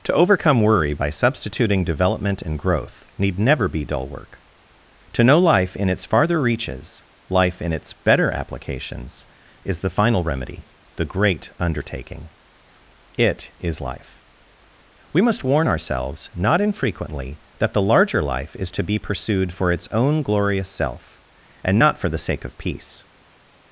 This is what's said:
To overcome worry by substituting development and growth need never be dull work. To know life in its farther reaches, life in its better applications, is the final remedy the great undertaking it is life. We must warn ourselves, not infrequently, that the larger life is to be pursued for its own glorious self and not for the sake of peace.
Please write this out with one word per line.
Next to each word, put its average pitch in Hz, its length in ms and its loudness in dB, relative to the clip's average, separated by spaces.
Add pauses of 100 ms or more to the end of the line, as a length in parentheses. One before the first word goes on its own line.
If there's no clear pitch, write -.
To - 80 -2
overcome 156 500 4
worry 87 320 4
by 73 160 -2
substituting 104 720 0
development 92 560 0
and 78 180 -4
growth 80 480 -2 (120)
need 98 200 0
never 120 300 2
be 76 160 -2
dull 69 240 -4
work. - 340 -14 (720)
To 120 140 4
know 139 140 6
life 117 360 2
in 95 140 0
its 92 160 -2
farther 160 360 2
reaches, 107 640 -4 (240)
life 92 340 2
in 85 120 -2
its - 200 -6
better 139 380 2
applications, - 960 -8 (380)
is 90 160 -2
the 95 80 -2
final 104 340 2
remedy 69 440 -6 (280)
the - 80 -2
great 92 560 0
undertaking 76 680 -6 (880)
it 104 420 0
is 82 220 -4
life. - 420 -10 (880)
We 165 100 4
must 233 220 2
warn 147 240 2
ourselves, 69 720 -2
not 120 260 2
infrequently, 80 800 -4 (180)
that - 160 0
the 104 80 2
larger 113 400 4
life 67 380 -4
is 92 120 -2
to - 120 -2
be 104 160 0
pursued 95 520 -2
for 90 200 2
its 87 180 -2
own 143 320 2
glorious 101 460 0
self - 520 -6 (440)
and 98 160 4
not 147 200 4
for 87 120 -2
the 78 80 -2
sake - 260 -4
of 62 140 -12
peace. - 480 -8 (640)